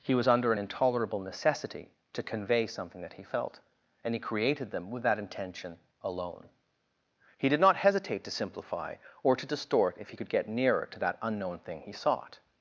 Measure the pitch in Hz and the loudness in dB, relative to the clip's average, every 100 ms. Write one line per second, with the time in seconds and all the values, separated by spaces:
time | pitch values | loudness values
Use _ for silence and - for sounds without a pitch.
0 | - 127 120 120 120 107 101 - 131 120 | 2 4 6 4 4 2 0 0 2 2
1 | 107 107 95 - 151 147 - 78 - _ | -2 -4 -6 0 0 0 -6 -10 -14 _
2 | _ - - 107 101 120 110 - 87 92 | _ -8 -6 -6 2 2 2 -6 -10 -10
3 | 85 - - 123 123 - _ _ _ _ | -12 -12 -6 -6 -6 -10 _ _ _ _
4 | 117 117 - 107 117 147 110 95 90 123 | -4 -4 -4 0 0 0 -4 -6 -6 -2
5 | 120 107 101 - 92 87 90 82 _ _ | 0 0 -2 -8 -8 -8 -12 -14 _ _
6 | 101 90 87 82 - _ _ _ _ _ | -6 -6 -6 -10 -18 _ _ _ _ _
7 | _ _ _ _ 135 147 190 175 196 196 | _ _ _ _ 2 6 6 8 4 4
8 | 190 98 - - 98 90 - 87 80 - | -2 -6 -6 -6 -6 -6 -8 -6 -6 -10
9 | - - 139 127 135 143 - 127 92 - | -16 0 2 2 0 -6 2 4 4 2
10 | 101 - 104 104 107 113 131 95 - - | -14 -10 0 0 0 2 2 2 -2 -2
11 | 92 - 113 104 95 87 - 80 104 98 | -2 0 -4 -2 -4 -6 -10 -10 -12 -2
12 | 151 117 60 - _ _ | 0 0 -4 -20 _ _